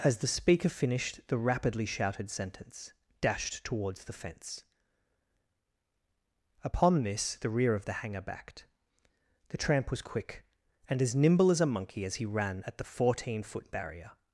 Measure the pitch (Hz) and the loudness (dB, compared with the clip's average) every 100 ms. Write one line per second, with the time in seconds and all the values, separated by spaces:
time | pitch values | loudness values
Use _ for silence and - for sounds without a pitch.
0 | 147 117 135 - - 175 170 - 131 127 | 4 2 -2 2 4 4 4 0 0 0
1 | - - - 120 117 123 123 113 107 - | -2 -8 -4 0 2 2 0 0 -4 0
2 | 101 98 101 - 95 - - - - _ | -2 -2 -8 -6 -8 -10 -16 -16 -16 _
3 | _ _ 120 101 - - - 117 98 92 | _ _ 0 0 -4 -8 -6 -4 -4 -6
4 | - - - - - - _ _ _ _ | -12 -12 -12 -12 -12 -14 _ _ _ _
5 | _ _ _ _ _ _ _ _ _ _ | _ _ _ _ _ _ _ _ _ _
6 | _ _ _ _ _ _ - - 180 175 | _ _ _ _ _ _ -6 4 4 6
7 | 107 104 - - 120 113 123 107 101 98 | 2 -2 -4 -4 -2 2 2 2 -2 -6
8 | 113 98 - 87 - - - _ _ _ | -6 -8 -8 -10 -12 -20 -20 _ _ _
9 | _ _ _ _ _ - - 143 - 131 | _ _ _ _ _ -4 2 2 2 -6
10 | - 110 - - _ _ _ _ - 127 | -4 -6 -6 -14 _ _ _ _ -4 0
11 | 127 131 151 175 185 165 160 104 95 - | 2 4 6 8 6 6 2 0 -4 -6
12 | 95 - 110 107 101 92 107 - - - | -6 -4 -2 -2 -2 -4 -8 -10 -12 2
13 | 123 120 - 110 104 - - 98 82 82 | 2 2 -4 -6 -6 -10 -8 -8 -8 -10
14 | 98 - _ | -16 -20 _